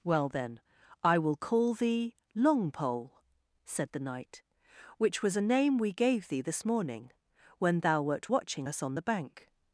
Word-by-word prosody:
"Well, 155 Hz, -5 st, +2 dB
then, 125 Hz, -4 st, -6 dB, 0.4 s
I 170 Hz, 0 st, +6 dB
will 155 Hz, -2 st, +1 dB
call 235 Hz, +6 st, +1 dB
thee 235 Hz, +1 st, 0 dB, 0.2 s
Longpole," 155 Hz, -, +1 dB, 0.5 s
said -, -, -4 dB
the 150 Hz, -, -6 dB
knight, 125 Hz, -2 st, -9 dB, 0.6 s
"which 220 Hz, -1 st, +1 dB
was 205 Hz, -1 st, +1 dB
a -, -, +2 dB
name 260 Hz, +5 st, +4 dB
we 215 Hz, -3 st, 0 dB
gave 240 Hz, 0 st, +2 dB
thee 140 Hz, -3 st, -3 dB
this 165 Hz, -, -4 dB
morning, 135 Hz, -, -2 dB, 0.5 s
when 175 Hz, -2 st, +3 dB
thou 160 Hz, -3 st, +3 dB
wert 145 Hz, +8 st, -3 dB
watching 150 Hz, -, -1 dB
us 150 Hz, +2 st, -4 dB
on 135 Hz, +1 st, -4 dB
the 165 Hz, -, -6 dB
bank." 200 Hz, -, -4 dB
170 Hz, 165 wpm, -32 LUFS, 140-230 Hz, 0.6 s, I